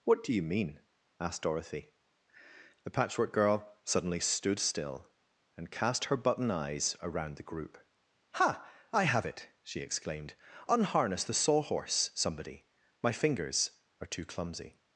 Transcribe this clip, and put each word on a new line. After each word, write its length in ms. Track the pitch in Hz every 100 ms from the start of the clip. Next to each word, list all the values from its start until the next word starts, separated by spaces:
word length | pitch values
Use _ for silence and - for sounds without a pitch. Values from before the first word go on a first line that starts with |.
"What 200 | - 226
do 100 | -
you 80 | 110
mean?" 380 | 80 98 85 73 _ _ _ _
asked 240 | 87 -
Dorothy. 500 | 87 80 82 76 - _ _ _ _ - - - - _
The 80 | -
Patchwork 400 | - 110 - 113
Girl 460 | 107 104 104 - -
suddenly 360 | - 98 87 87
stood 400 | - - 98 104
still 480 | - - 73 67 - _ _ _ _ -
and 120 | 82
cast 360 | - 113 127 -
her 100 | 131
button 340 | 123 120 123
eyes 460 | 87 71 73 - -
around 340 | 87 82 78 73
the 80 |
group. 340 | - 80 73 - _ _ _ _ _
"Ha, 320 | - 359 - - - _
I 120 | 214
have 240 | 170 117
it!" 240 | 80 - - _
she 180 | - -
exclaimed. 540 | 69 - 85 78 73 - - - -
"Unharness 540 | 233 202 165 117 90
the 100 | -
Sawhorse, 800 | 113 - 151 143 85 71 - -
somebody. 540 | - 92 78 76 69 _ _ _ _
My 100 | 120
fingers 680 | 113 156 123 71 - - _ _ _
are 60 | -
too 180 | -
clumsy." 520 | 82 - 85 82 - _ _